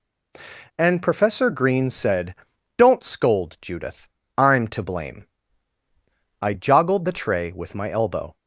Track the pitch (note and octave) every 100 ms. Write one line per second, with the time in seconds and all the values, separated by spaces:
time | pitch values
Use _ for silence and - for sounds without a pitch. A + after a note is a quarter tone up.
0 | _ _ _ - - - - - E3+ F3
1 | F3+ E3 A3 - B3 D3+ C3 C3 C3 -
2 | A2+ F#2+ F2 - _ _ _ - B3 B3
3 | - - B2+ G2+ E2 - - E2+ D2 -
4 | - _ _ - C3+ C3+ A2 A2+ F#2 F2+
5 | C#2+ A1 - _ _ _ _ _ _ _
6 | _ _ _ _ - - - C#3 E3+ G3
7 | F3 F3+ - F2+ E2+ F#2 E2+ G2+ G2+ G2+
8 | A2 E2+ D2+ _